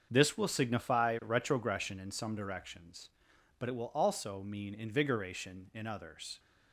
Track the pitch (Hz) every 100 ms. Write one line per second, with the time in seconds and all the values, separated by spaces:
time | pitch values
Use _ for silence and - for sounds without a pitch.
0 | _ 120 147 - 202 - 123 120 - 120
1 | 117 117 107 120 - 135 110 101 - 95
2 | 95 - 110 107 98 92 - 92 85 -
3 | - _ _ _ _ _ 120 127 117 147
4 | 202 190 110 98 98 104 101 101 110 113
5 | 147 117 92 90 98 92 95 113 110 101
6 | 85 78 - - _ _ _